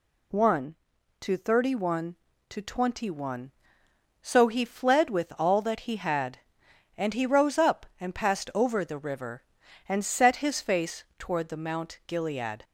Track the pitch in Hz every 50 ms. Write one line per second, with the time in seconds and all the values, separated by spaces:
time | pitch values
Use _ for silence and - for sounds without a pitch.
0 | _ _ _ _ _ _ - 202 226 220 180 147 127 151 165 _ _ _ _ _
1 | _ _ _ _ - - 190 180 _ - 226 240 247 269 262 226 185 175 170 165
2 | 165 170 175 _ _ _ _ _ _ _ - 214 202 - - - 247 247 240 -
3 | 240 202 160 143 143 135 127 120 127 135 _ _ _ _ _ _ _ _ _ _
4 | _ _ _ _ _ - - 254 240 233 214 254 240 - - - - 254 262 302
5 | 330 302 214 175 165 _ - - 160 175 196 208 202 226 220 214 - - 226 202
6 | 180 170 151 143 131 127 131 - _ _ _ _ _ _ _ _ _ _ _ -
7 | 190 220 202 233 262 240 277 285 294 294 254 - 330 302 - - - - _ _
8 | 180 180 180 - 220 202 196 190 - - - 196 240 254 226 208 170 - 156 143
9 | 147 147 139 - 131 117 117 127 _ _ _ _ _ - - - _ - 196 202
10 | 202 - - - 254 247 254 - 277 294 262 - - - 190 175 165 165 - -
11 | - _ _ _ - - 180 170 165 165 160 156 160 165 160 165 165 160 - _
12 | _ - 170 170 160 160 147 127 120 113 107 110 - _